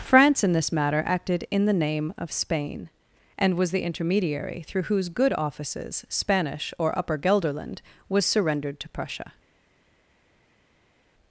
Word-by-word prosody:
France 275 Hz, 0 st, +8 dB
in 185 Hz, -4 st, +3 dB
this 160 Hz, -2 st, +1 dB
matter 150 Hz, 0 st, +1 dB
acted 180 Hz, -1 st, -1 dB
in 200 Hz, 0 st, +2 dB
the 210 Hz, -, +3 dB
name 155 Hz, -2 st, 0 dB
of 165 Hz, -, -8 dB
Spain, 155 Hz, 0 st, -3 dB, 0.5 s
and 190 Hz, -3 st, +3 dB
was 180 Hz, -1 st, +1 dB
the 190 Hz, -, 0 dB
intermediary 170 Hz, -2 st, -2 dB
through 190 Hz, +1 st, -2 dB
whose 195 Hz, -3 st, 0 dB
good 265 Hz, +10 st, +2 dB
offices 150 Hz, -1 st, -5 dB
Spanish 175 Hz, -7 st, 0 dB
or 160 Hz, 0 st, 0 dB
Upper 165 Hz, -4 st, -1 dB
Gelderland 165 Hz, -3 st, 0 dB, 0.3 s
was 200 Hz, -1 st, +2 dB
surrendered 150 Hz, -8 st, +1 dB
to -, -, -9 dB
Prussia. -, -, -8 dB
170 Hz, 140 wpm, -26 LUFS, 155-195 Hz, 0.5 s, France